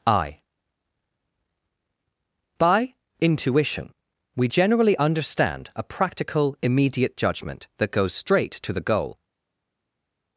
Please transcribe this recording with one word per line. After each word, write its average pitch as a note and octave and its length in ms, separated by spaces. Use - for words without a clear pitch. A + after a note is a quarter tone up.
I E2 320
By G3+ 380
"intuition" C#3+ 720
we B2 120
generally G#3 520
understand C#3 800
a - 80
practical, D3+ 800
immediate B2+ 540
judgment - 520
that G#2+ 140
goes G2 200
straight - 380
to - 100
the F2+ 80
goal. E2 380